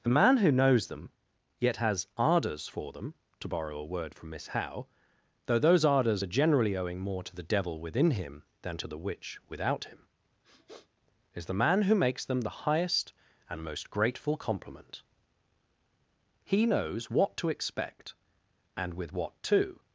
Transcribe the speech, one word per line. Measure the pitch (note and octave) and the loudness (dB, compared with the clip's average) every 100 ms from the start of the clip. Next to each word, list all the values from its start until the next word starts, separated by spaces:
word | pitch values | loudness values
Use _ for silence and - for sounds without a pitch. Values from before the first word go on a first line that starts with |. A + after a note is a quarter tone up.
The | A#2+ | 2
man | C3 G#3 C4 | 4 6 6
who | F#3+ | 6
knows | C3 C3+ B2 - | 6 6 4 2
them, | D2 E2 _ _ _ _ _ | -10 -12 _ _ _ _ _
yet | B2 - | -2 2
has | A#2 G2 - - | 0 0 -4 0
ardours | B2+ E3+ A2 D2+ - | 2 4 0 -6 -8
for | - D2 | -8 -8
them, | C#2+ A2+ - _ _ | -10 -12 -12 _ _
to | F2 | -6
borrow | E2+ D#2 D2+ | -6 -4 -8
a | |
word | D#2 F2+ D#2+ | -6 -6 -6
from | - D#2+ | -10 -14
Miss | D#2+ - | -12 -6
Howe, | A#2 D2+ D#2+ - _ _ _ _ _ | -6 -6 -10 -14 _ _ _ _ _
though | - A#2 | -2 2
those | D3+ F3 | 4 6
ardours | D3+ C#3 A#2 G2+ | 6 4 2 0
are | F2+ G#2+ | 0 2
generally | D#3+ C#3+ G#2+ F#2+ | 4 4 4 0
owing | F2+ F2+ | -2 -4
more | G2 F#2 | -4 -4
to | F2+ | -6
the | F2+ | -12
devil | E2 G#2 F2 D#2+ | 0 0 0 -4
within | E2 A2 D#3+ | -4 2 2
him, | A2 D2+ D2 _ _ | 2 -4 -10 _ _
than | F2+ E2+ | -8 -8
to | D#2+ | -8
the | D#2 | -6
witch | F#2+ F2 - - _ | -6 -8 -12 -16 _
without | D#2 G2+ C#3 | -4 -2 -2
him, | - - _ _ _ _ _ _ _ - _ _ _ _ _ | -6 -18 _ _ _ _ _ _ _ -20 _ _ _ _ _
is | - | -10
the | E2+ | -4
man | F#2+ C3 G3 | 0 2 4
who | G3 | 4
makes | G#3+ C3 B2+ | 4 2 0
them | - B2+ | -4 -2
the | A2 - | -2 -4
highest | - D#3 F3+ - - _ _ _ _ | -2 0 0 -4 -6 _ _ _ _
and | D#2+ | -8
most | D#2+ D2+ - | -6 -8 -6
grateful | G#2 A2+ B2 - - | 0 0 0 -4 -4
compliment. | - G2+ - C2+ - - _ _ _ _ _ _ _ _ _ _ _ _ _ _ | -2 -4 -6 -16 -16 -20 _ _ _ _ _ _ _ _ _ _ _ _ _ _
He | - G3+ | 0 2
knows | A#3 C#3+ D#2+ G2+ - | 4 2 0 -4 0
what | B2+ G3 - | 2 2 0
to | E3 | -4
expect, | - - - D#2+ _ - - _ _ _ _ _ | -2 -6 -6 -6 _ -20 -20 _ _ _ _ _
and | - F2+ | -6 -6
with | F2 E2 | -4 -6
what | F#2 E2 _ | -4 -6 _
to | - G3+ D2+ - _ | 0 2 0 -6 _